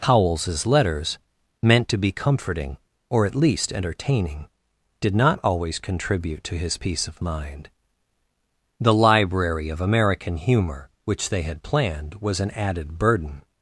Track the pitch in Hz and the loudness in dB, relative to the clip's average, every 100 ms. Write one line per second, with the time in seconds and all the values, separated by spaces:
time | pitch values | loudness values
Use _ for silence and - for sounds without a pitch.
0 | - 120 90 82 - 78 110 147 104 76 | 4 4 4 0 -4 -4 2 2 2 -2
1 | 78 - _ _ _ _ 113 117 117 104 | -6 -10 _ _ _ _ 4 4 4 0
2 | 98 - 143 139 - 82 69 69 _ _ | -2 0 0 0 -2 -6 -6 -10 _ _
3 | _ 120 101 - 156 92 - 113 87 - | _ 0 0 2 2 2 -4 -4 -6 -6
4 | - 131 82 73 73 _ _ _ _ _ | -2 0 0 -6 -16 _ _ _ _ _
5 | 107 104 139 190 107 87 85 - - 90 | 0 4 2 2 -2 0 -4 -6 -6 -6
6 | - 98 85 76 - 82 85 - 98 80 | -2 -2 -2 -8 -8 -6 -4 -4 -4 -4
7 | - - 87 78 73 73 76 _ _ _ | -6 -6 -6 -6 -8 -12 -18 _ _ _
8 | _ _ _ _ _ _ _ _ 117 110 | _ _ _ _ _ _ _ _ 4 6
9 | 113 110 98 92 87 82 78 80 92 113 | 6 6 4 0 0 -2 -4 -2 0 2
10 | 104 92 - 82 120 120 87 71 - _ | 2 0 -4 -4 2 2 2 -4 -16 _
11 | - 101 - 98 78 78 - 147 113 76 | -4 -4 -2 -4 -4 -8 -2 0 0 -4
12 | 76 98 104 92 98 113 101 87 76 82 | -10 -6 -4 -2 -2 -2 -4 -4 -8 0
13 | 107 110 76 71 _ _ | 2 2 -2 -12 _ _